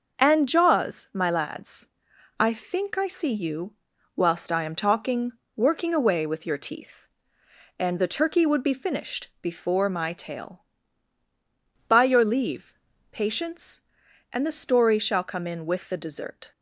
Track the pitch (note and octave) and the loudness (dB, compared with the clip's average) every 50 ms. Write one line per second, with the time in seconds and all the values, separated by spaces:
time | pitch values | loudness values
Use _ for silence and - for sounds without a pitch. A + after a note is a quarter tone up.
0 | _ _ _ - C4 C#4+ D#4 D#4 D4 A#3+ - E4 F4 F4 A#3 F#3 C#3 - - - | _ _ _ 2 4 4 6 4 2 4 4 4 6 6 4 4 2 -2 -8 -10
1 | - _ - F#3+ F#3 F3 E3+ E3 D3+ C#3+ - - - - - - - _ _ _ | -14 _ -4 -2 0 0 0 0 -2 -4 -8 -12 -10 -10 -10 -10 -10 _ _ _
2 | _ _ _ _ - _ _ _ A3 A3+ A3+ A3+ - - - F#4 G4+ G4 - F#4+ | _ _ _ _ -20 _ _ _ 0 0 0 -4 -8 -6 -4 -4 -4 -2 -2 -4
3 | G4 F4+ - - - C#4+ A3+ G3+ F3+ D#3+ D3+ D#3 F3 G#3 _ _ _ _ _ _ | -4 -4 -4 -4 -2 -2 -2 -2 -2 -4 -4 -4 -6 -8 _ _ _ _ _ _
4 | _ _ _ - F3+ E3+ E3+ E3+ - - F3 E3 D#3+ D#3+ D#3+ - G3+ G3+ G#3+ A3 | _ _ _ 2 2 2 2 0 -4 -4 -4 -2 -2 -4 -6 -2 2 2 2 2
5 | G#3+ C4 B3 A#3+ A#3+ A#3+ - _ _ _ _ - G#3+ D4 E4 - - E4 E4+ D#4 | 0 -2 -2 -2 -2 -4 -8 _ _ _ _ 2 2 2 2 0 -2 -2 0 2
6 | B3 G#3+ F3 E3 D#3 D3+ D#3+ D#3 - F3 D3 C#3 - - - - - - - - | 2 2 2 2 -2 -2 -4 -6 -4 -4 -4 -4 -4 -8 -8 -10 -12 -20 -20 -20
7 | _ _ _ _ _ _ _ _ _ _ _ _ - _ _ - F#3 F3+ F3+ F3 | _ _ _ _ _ _ _ _ _ _ _ _ -20 _ _ -4 -2 -2 0 0
8 | F#3+ - - - D4+ D#4 - F4 E4 D4+ D4 C#4+ C4 C#4 C4 C4+ - F#4+ C#4+ F3+ | 0 0 2 0 0 2 4 2 4 4 2 2 2 0 -2 -2 -2 -4 -4 -4
9 | - - - - - _ _ _ - F3 E3+ - - F3+ F3+ F#3+ G3 G3 F#3 F3 | -6 -8 -10 -10 -10 _ _ _ -8 -8 -8 -6 -4 -2 0 0 0 0 -2 -2
10 | E3 E3 E3+ - - - C#3+ B2 F2+ - F3+ _ _ _ _ _ _ _ _ _ | -4 -4 -6 -8 -10 -10 -10 -10 -12 -14 -16 _ _ _ _ _ _ _ _ _
11 | _ _ _ _ _ _ _ _ _ _ _ _ _ _ _ _ _ _ A3 A#3 | _ _ _ _ _ _ _ _ _ _ _ _ _ _ _ _ _ _ 6 6
12 | B3+ C4 B3+ A#3+ A3+ G#3 A3+ C4+ B3+ F3+ B2+ - - _ _ _ _ _ _ _ | 6 6 6 4 4 4 2 0 0 -2 -4 -6 -12 _ _ _ _ _ _ _
13 | _ _ - - G#3+ A3 G#3+ - E4+ E4+ E4+ - - - - - _ _ _ _ | _ _ -6 -4 -4 -2 -2 -2 -4 -6 -8 -10 -10 -12 -12 -12 _ _ _ _
14 | _ _ _ _ _ _ - A#3+ C#4 D#4+ D4+ - - - B3+ B3 A#3 A3+ A3 G#3+ | _ _ _ _ _ _ -4 -4 -2 -2 -4 -6 -2 2 4 4 6 4 4 2
15 | - - G#3+ F#3 F3+ - - F3+ F3 E3+ F3 E3+ D#3+ D#3+ F3 F3+ - - F#3+ E3 | 0 0 -2 -2 -2 -4 -6 -6 -6 -4 -6 -6 -2 -2 -2 -2 -2 -6 -8 -6
16 | D3+ D#3+ C#3+ - - - - _ - - _ _ | -6 -8 -8 -8 -10 -10 -12 _ -20 -20 _ _